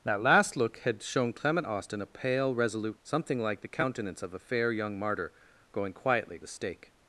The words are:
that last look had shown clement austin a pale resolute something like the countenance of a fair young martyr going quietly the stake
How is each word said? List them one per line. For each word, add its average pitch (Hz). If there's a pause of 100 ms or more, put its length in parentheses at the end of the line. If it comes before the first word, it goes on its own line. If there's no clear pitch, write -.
that 104
last 165
look 117
had 113
shown 120
clement -
austin 104
a 98
pale 131
resolute 110
something 147
like 107
the -
countenance 113
of 90
a 92
fair 117
young 107
martyr 98 (400)
going 98
quietly 110
the -
stake - (140)